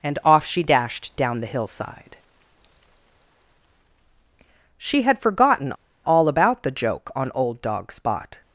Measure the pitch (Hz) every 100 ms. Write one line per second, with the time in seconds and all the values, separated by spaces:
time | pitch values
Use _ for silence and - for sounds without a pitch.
0 | 147 143 156 156 - 180 156 131 120 -
1 | - - 123 120 113 120 107 - - -
2 | - - _ _ _ _ _ _ _ _
3 | _ _ _ _ _ _ _ _ _ _
4 | _ _ _ _ _ _ _ _ - 285
5 | 247 254 226 190 262 - 139 - _ _
6 | - 165 156 147 196 247 139 131 113 82
7 | - 135 131 - 123 120 113 104 95 -
8 | 117 104 - - _